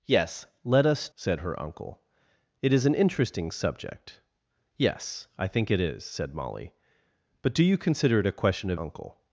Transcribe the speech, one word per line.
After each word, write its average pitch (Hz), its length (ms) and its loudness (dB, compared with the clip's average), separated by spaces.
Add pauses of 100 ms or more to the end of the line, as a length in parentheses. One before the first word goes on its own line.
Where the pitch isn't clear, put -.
"Yes, 92 400 2 (180)
let 131 220 4
us," 151 300 2
said 85 240 -2
her 87 220 -6
uncle. - 400 -12 (600)
"It 135 100 2
is 131 140 4
an 147 100 4
interesting 120 560 0
subject." - 680 -6 (560)
"Yes, - 500 -4 (100)
I 95 100 -2
think 110 240 0
it 92 80 4
is," 78 260 -2
said 73 300 -8
Molly; 58 380 -10 (680)
"but 127 120 0
do 165 100 4
you 185 140 4
consider 120 420 2
it 95 60 0
a 95 60 2
question 95 380 0
of 85 100 -2
uncle?" - 440 -12 (120)